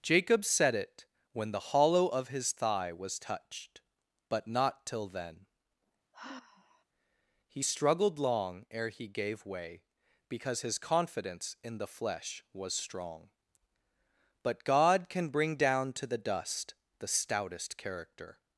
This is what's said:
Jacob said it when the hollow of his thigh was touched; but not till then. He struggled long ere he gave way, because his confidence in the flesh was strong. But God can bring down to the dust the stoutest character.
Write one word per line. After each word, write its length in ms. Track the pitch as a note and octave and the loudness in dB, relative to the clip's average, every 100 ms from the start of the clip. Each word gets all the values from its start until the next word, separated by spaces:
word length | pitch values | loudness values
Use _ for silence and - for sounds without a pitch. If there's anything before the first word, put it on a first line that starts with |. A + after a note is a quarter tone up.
Jacob 400 | - E3+ F#3+ A3+ | 4 2 6 2
said 300 | G3+ - D3 | 4 4 4
it 320 | A2 F#2+ - - _ _ | 4 -4 -12 -20 _ _
when 200 | A#2 G#2+ | -4 -2
the 180 | G2+ - | -4 2
hollow 380 | C#3+ D3+ F3 F3+ | 6 6 6 4
of 220 | C3 B2 | 0 -4
his 240 | C3+ B2 | -4 -2
thigh 380 | - A2+ G2+ F2+ | 0 0 0 -2
was 280 | E2+ F#2+ - | -6 -8 -8
touched; 640 | - G2+ _ - - - _ _ _ _ _ | -6 -8 _ -14 -14 -20 _ _ _ _ _
but 180 | A2 A2 | -4 0
not 360 | A#2+ C3+ - | 2 2 0
till 240 | - A#2 G2+ | -8 -6 -6
then. 380 | F#2 E2+ E2 F#2+ _ _ _ _ _ _ - B3+ C4 - F#3 _ _ _ _ _ _ _ _ _ | -6 -8 -12 -20 _ _ _ _ _ _ -18 -14 -14 -16 _ _ _ _ _ _ _ _ _ _
He 160 | C#3 | -4
struggled 580 | C3+ - D3 E3+ G3+ D3+ | -4 4 4 6 4 2
long 460 | C3+ A2+ F#2 F2+ A#2 | 2 2 0 -6 -10
ere 180 | A2+ A2+ | -6 -6
he 180 | - A2 | -6 -8
gave 380 | G2 G#2 A2 | -4 -2 -4
way, 380 | G2 F#2 E2+ F2 _ _ _ _ _ | -8 -8 -8 -14 _ _ _ _ _
because 320 | A#2 C3+ A#2+ | -6 -4 -4
his 160 | A#2+ G#2+ | -4 -6
confidence 760 | - E3 E3+ - F#2+ F2 - - | 2 2 2 -6 -8 -8 -12 -10
in 140 | A#2 A2 | -10 -8
the 100 | G2+ | -8
flesh 560 | - A2+ E2+ - - _ | -4 -4 -4 -10 -12 _
was 180 | F#2+ F#2+ | -8 -6
strong. 560 | - - F#2 F2 D#2+ F2+ _ _ _ _ _ _ _ _ _ _ _ | -6 -6 -8 -8 -10 -18 _ _ _ _ _ _ _ _ _ _ _
But 220 | B2 - | -4 -2
God 460 | - C#3 E3 F#3+ F3 | 2 6 6 6 2
can 180 | F#3 E3 | -4 0
bring 280 | C#3+ D#3 D3 | 0 0 4
down 360 | C#3+ C3 C3 | 4 4 0
to 120 | - B2 | -4 -4
the 120 | A#2 | -4
dust 540 | G#2+ F#2+ - - - - _ _ | -2 -2 -4 -8 -8 -14 _ _
the 60 | - | -2
stoutest 680 | - - G#2 F#2+ F2 - - | -2 0 -2 -2 -8 -10 -8
character. 640 | G2+ F2+ D#2+ - E2 - _ | -6 -8 -10 -14 -16 -16 _